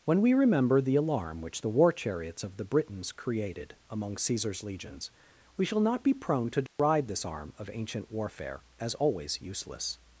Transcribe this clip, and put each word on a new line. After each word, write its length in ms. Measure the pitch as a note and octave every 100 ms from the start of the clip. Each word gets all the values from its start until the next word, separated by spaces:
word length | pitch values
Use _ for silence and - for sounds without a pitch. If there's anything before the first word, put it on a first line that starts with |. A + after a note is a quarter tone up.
When 160 | - F3
we 140 | A#3
remember 480 | C4 C4+ D#3 B2+ C3+
the 140 | C3
alarm 460 | C#3 D#3 C3+ E2 D#2+
which 200 | E2 -
the 80 | A2
war 220 | A2+ E3+
chariots 520 | D#3+ A2+ F2+ E2 -
of 140 | G#2 G2
the 80 |
Britons 460 | G2 C#3+ D3+ G2 F2+
created 640 | - - A2+ G2+ E2 C#2+ - _
among 300 | A2 G#2 G2+
Caesar's 460 | - A#2+ A2 F#2+
legions, 480 | G#2 F#2 - - - _ - _ _ -
we 80 |
shall 140 | F#3+ G#3+
not 240 | G#3+ B3
be 100 | C4+
prone 360 | C4+ - C#3 A#2
to 100 | C#3+
deride 460 | C3 - D3 D#3 B2
this 160 | F#2+
arm 300 | F2+ D#2 D2+ -
of 100 | G#2
ancient 400 | A2+ G#2+ A2 -
warfare 520 | G#2+ G#2 - C#2 C2+ - _
as 160 | A#2
always 440 | - D3+ F#2+ D2+ -
useless. 560 | E2+ F#2+ - C2+ - - _ _